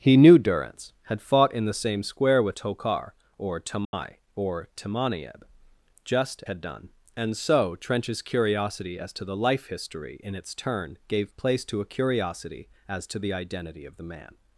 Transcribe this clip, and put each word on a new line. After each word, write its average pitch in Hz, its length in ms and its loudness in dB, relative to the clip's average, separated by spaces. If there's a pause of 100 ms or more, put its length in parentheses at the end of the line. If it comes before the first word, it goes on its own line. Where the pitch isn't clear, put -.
He 131 160 8
knew 156 220 12
Durrance, 82 540 -2 (100)
had 110 180 -6
fought 139 320 4
in 113 120 -4
the 104 100 -2
same 104 260 -4
square 135 400 2
with 101 160 -2
Tokar, 101 600 -6 (240)
or 92 200 -6
Tamai, - 580 -8 (200)
or 92 400 -4
Tamanieb, 104 680 -6 (600)
just - 420 -2
had 92 140 -6
done! 80 280 -12 (280)
And 110 200 -4
so 104 400 0
Trench's 120 440 -4
curiosity 104 760 -2
as 87 140 -12
to - 120 -12
the 95 120 -6
life 127 320 0
history 76 560 -10
in 98 100 -8
its - 200 -12
turn 98 520 -6
gave 104 300 -4
place 127 300 -2
to 104 140 -4
a 98 60 -6
curiosity 95 840 -4 (200)
as 95 200 -8
to 104 120 -6
the 98 120 -2
identity 87 520 -8
of 71 120 -16
the 85 60 -16
man. 85 280 -14 (260)